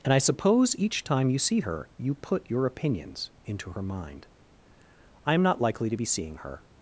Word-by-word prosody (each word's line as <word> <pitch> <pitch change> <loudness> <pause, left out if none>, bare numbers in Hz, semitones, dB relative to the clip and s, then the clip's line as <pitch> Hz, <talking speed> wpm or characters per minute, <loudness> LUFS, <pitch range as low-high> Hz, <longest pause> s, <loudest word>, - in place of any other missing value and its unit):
"And 135 - +4
I - - +7
suppose 195 - +5
each 205 +3 0
time 130 -3 +2
you 130 +2 +1
see 225 - +3
her - - -7
you 140 +2 -3
put 185 +6 -4
your 125 +3 0
opinions 130 - -4
into 100 -3 -8
her 95 - -9
mind." 90 -8 -9 1.0
"I 150 - +4
am 175 - +5
not 185 -7 +3
likely 115 -1 0
to 115 - -1
be 120 - -3
seeing 80 -7 -1
her." - - -13
130 Hz, 200 wpm, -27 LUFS, 105-155 Hz, 1.0 s, I